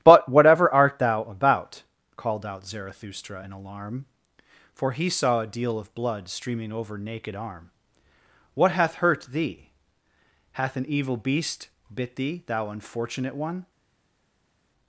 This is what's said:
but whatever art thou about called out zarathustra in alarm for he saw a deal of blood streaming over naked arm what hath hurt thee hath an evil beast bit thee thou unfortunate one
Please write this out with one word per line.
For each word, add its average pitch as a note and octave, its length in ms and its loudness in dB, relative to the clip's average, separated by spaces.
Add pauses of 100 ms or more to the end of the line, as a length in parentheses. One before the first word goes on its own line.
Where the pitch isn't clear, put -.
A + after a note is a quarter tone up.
but E3 260 12
whatever D#3 440 6
art C#3 260 4
thou A2+ 240 0
about G#2 600 0 (340)
called G#2+ 280 -4
out G2 200 -10
zarathustra G2 800 -14
in G2 60 -16
alarm G2+ 540 -12 (680)
for C3 200 -4
he D#3+ 160 -2
saw B2 320 0
a A2+ 60 -6
deal A#2 320 -4
of G2+ 160 -14
blood A2 340 -6
streaming A2+ 420 -8
over G#2+ 260 -8
naked G#2+ 380 -10
arm F#2 360 -12 (840)
what F3 160 4
hath E3 240 0
hurt E3+ 320 0
thee B2+ 420 -8 (840)
hath C3 240 -6
an C3 80 -4
evil C#3 320 -4
beast C3+ 520 -6 (240)
bit B2 220 -8
thee D3+ 320 -8
thou A2 220 -4
unfortunate A#2 680 -8
one E3 300 -8 (1200)